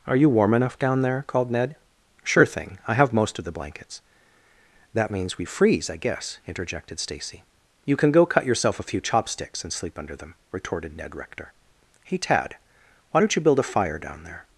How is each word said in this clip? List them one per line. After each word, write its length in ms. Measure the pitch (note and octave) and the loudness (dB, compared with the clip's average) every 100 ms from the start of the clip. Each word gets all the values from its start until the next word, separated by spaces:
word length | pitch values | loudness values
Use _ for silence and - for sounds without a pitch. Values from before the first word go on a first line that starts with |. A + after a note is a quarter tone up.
| - | 0
"Are 80 | |
you 140 | C3 D3+ | 4 4
warm 240 | A2+ G2+ | 6 6
enough 240 | A#2 B2+ - | 4 2 -2
down 240 | C3 C3 | -2 0
there?" 200 | B2+ C3 C#3+ | 0 -2 -2
called 240 | B2+ B2 | -2 0
Ned. 240 | A#2+ B2+ D#3 _ _ _ _ | 0 -2 -6 _ _ _ _
"Sure 220 | - E3+ | 0 6
thing. 340 | D3+ - D#2 F#2+ - | 6 4 -12 -12 -4
I 80 | |
have 180 | A#2 C#3 | 2 2
most 240 | A2+ G#2+ - | 2 0 -4
of 80 | |
the 60 | F2+ | -8
blankets." 500 | D#2+ D2+ - - - _ _ _ _ _ _ _ _ _ | -10 -12 -14 -18 -20 _ _ _ _ _ _ _ _ _
"That 180 | A2 G#2+ | -4 -2
means 260 | G2 F#2 - | -2 -4 -6
we 80 | |
freeze, 460 | F2+ - G#3 G#2+ - | -10 2 4 4 -2
I 60 | E2 | -6
guess," 420 | B2 F2 - - - | -6 -6 -10 -14 -12
interjected 520 | E2+ E2+ E2+ - - | -10 -8 -10 -10 -10
Stacy. 460 | - D2 - - _ _ _ _ | -10 -10 -12 -16 _ _ _ _
"You 100 | - | -2
can 160 | C#3+ D3+ | 2 6
go 140 | E3+ | 6
cut 200 | E3+ - | 6 4
yourself 340 | C3+ A2+ A#2 - | 2 2 0 -2
a 100 | - | -4
few 120 | G2 | -4
chopsticks 640 | - A2+ - - - - | 0 0 0 -10 -10 -10
and 80 | E2+ | -10
sleep 280 | - E2+ - | -8 -8 -10
under 160 | D2 | -12
them," 200 | C#2 D2+ - _ | -14 -16 -20 _
retorted 460 | F#2 - F2 D#2+ D#2+ | -10 -6 -6 -6 -12
Ned 180 | D2 | -12
Rector. 380 | D#2 - - - _ _ _ _ _ | -12 -14 -16 -18 _ _ _ _ _
"Hey, 140 | - F#3 | -8 -6
Tad, 380 | - D#2+ B1+ - _ _ _ _ _ | 0 0 0 -12 _ _ _ _ _
why 100 | D#3+ | 2
don't 160 | G#3 | 2
you 60 | - | 4
build 180 | D#3 C3+ | 4 4
a 40 | |
fire 360 | A#2+ A2+ F2+ D#2 | 2 0 0 -4
down 240 | D2 D2 | -10 -14
there?" 220 | E2 E2 - | -16 -18 -20